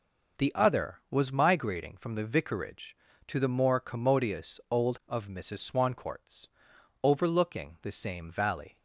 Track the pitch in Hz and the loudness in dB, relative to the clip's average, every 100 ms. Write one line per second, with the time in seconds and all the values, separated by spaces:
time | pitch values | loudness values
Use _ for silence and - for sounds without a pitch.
0 | _ _ _ - 139 - 208 127 92 - | _ _ _ -2 -2 4 4 4 -2 -8
1 | _ 135 131 135 156 185 117 90 78 - | _ 0 0 4 4 4 0 -4 -8 -12
2 | 117 107 107 143 - 101 - 95 - _ | -8 -6 0 -2 0 -6 -6 -10 -20 _
3 | _ _ - 139 131 127 131 127 - 120 | _ _ -6 -2 0 2 2 2 -2 -2
4 | 127 135 120 85 - - _ 120 120 123 | 2 4 2 -4 -8 -16 _ 0 2 -2
5 | _ 123 101 92 - 104 - 127 127 120 | _ -6 -6 -8 -6 -2 -2 2 0 -2
6 | - - - - - _ _ - _ _ | -10 -10 -14 -16 -16 _ _ -20 _ _
7 | 139 139 170 170 170 95 76 82 107 - | 2 4 2 2 0 -4 -10 -10 -6 -4
8 | 107 87 85 82 104 82 - _ | -4 -6 -8 -2 0 -2 -8 _